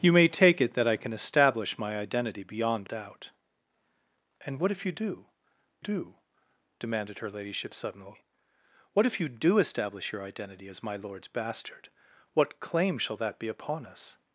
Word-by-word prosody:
You 175 - +8
may 170 -1 +10
take 175 +1 +8
it 120 - +3
that 120 -1 +2
I 110 -2 +4
can 120 0 -7
establish 115 -2 +4
my 105 -1 -4
identity 105 0 -3
beyond 110 0 -2
doubt." 105 0 -10 1.1
"And 135 -1 -6
what 190 +3 +2
if 195 0 -6
you 185 - 0
do 205 +5 -6 0.5
do?" 205 -4 -5 0.6
demanded 110 -3 -4
her - - -5
ladyship 100 -1 -6
suddenly. - - -9 0.7
"What 210 +3 +5
if 250 - +1
you 165 - 0
do 160 - +4
establish 105 - -1
your 105 -2 -6
identity 100 -1 -11
as 95 -1 -12
my 105 -3 -5
lord's 100 -2 -10
bastard? - - -6 0.5
What - - +2
claim 180 +2 +1
shall 110 - -1
that 110 -1 -3
be 115 - -6
upon 150 +8 -6
us?" - - -11
115 Hz, 165 wpm, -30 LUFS, 105-165 Hz, 1.1 s, may